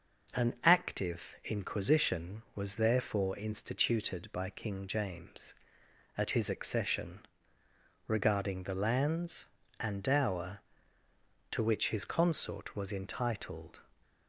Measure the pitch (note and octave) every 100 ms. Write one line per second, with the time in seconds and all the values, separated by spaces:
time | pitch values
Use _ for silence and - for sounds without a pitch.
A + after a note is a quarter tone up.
0 | _ _ - - A#2+ - E3 F3 - -
1 | F2+ E2+ - - - G#2 F#2 G#2 G2 D3+
2 | - E2+ E2+ G#2+ - - G2+ G#2+ A2+ B2
3 | - G#2 F#2+ F#2+ G#2+ G#2 - - - A#2
4 | - F2+ - F2+ F#2 - G#2+ F#2+ G2 A2
5 | G2+ E2 F2 - - - - - - -
6 | _ - G#2+ A#2 G#2 F#2+ - A#2 G2+ -
7 | F2 F#2 - _ _ _ _ _ _ _
8 | - A2 G#2+ G2+ G2+ F#2 F2+ F#2 G#2 B2+
9 | D3 E3 F3 - - _ _ _ A2 G2+
10 | F#2+ C#3+ A#2+ F2+ F#2 G2+ _ _ _ _
11 | _ _ _ _ _ - A2 G#2+ - G#2+
12 | - - F3 - - F#2 - - G2 G2
13 | G2 - A#2+ A2 - E2 E2 - - _
14 | _ _